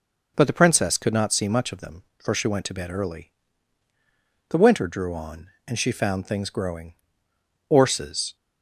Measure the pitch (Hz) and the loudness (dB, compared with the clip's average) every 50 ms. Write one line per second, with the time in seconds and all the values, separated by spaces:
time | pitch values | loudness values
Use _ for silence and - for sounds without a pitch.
0 | _ _ _ _ _ _ _ - 147 127 - - 175 175 160 - 98 85 - - | _ _ _ _ _ _ _ 2 2 2 6 6 6 6 6 4 0 0 -2 -2
1 | - 113 110 110 110 104 - - 107 101 107 127 123 - - 90 - 78 78 90 | -2 0 0 0 0 0 -2 -2 0 0 0 -2 -2 -4 -10 -12 -14 -16 -16 -18
2 | _ _ _ _ - - 107 - - 117 101 98 - - 101 92 90 85 87 98 | _ _ _ _ -4 -4 -2 0 -2 -2 -2 -2 -6 -6 -8 -8 -8 -8 -6 -6
3 | 101 90 82 80 78 _ _ _ _ _ _ _ _ _ _ _ _ _ _ _ | -6 -6 -8 -12 -16 _ _ _ _ _ _ _ _ _ _ _ _ _ _ _
4 | _ _ _ _ _ _ _ _ _ _ - 165 202 240 220 - 101 87 - 101 | _ _ _ _ _ _ _ _ _ _ 2 6 6 6 6 4 -2 -6 -4 -4
5 | 92 90 85 80 78 78 78 82 85 92 _ _ _ - 120 107 - 131 113 - | -4 -4 -4 -6 -8 -10 -12 -16 -18 -20 _ _ _ -8 -6 -2 -2 -4 -2 0
6 | 117 101 95 95 92 - 110 101 101 - - 117 95 90 85 82 82 82 - _ | -2 0 0 -2 -4 -4 -4 -4 -4 -6 -6 -6 -6 -4 -6 -8 -12 -16 -20 _
7 | _ _ _ _ _ _ _ _ _ _ _ _ _ _ 160 135 131 - - - | _ _ _ _ _ _ _ _ _ _ _ _ _ _ 6 6 6 6 2 -6
8 | 78 71 - - - - - _ _ _ _ _ | -6 -8 -8 -8 -8 -8 -10 _ _ _ _ _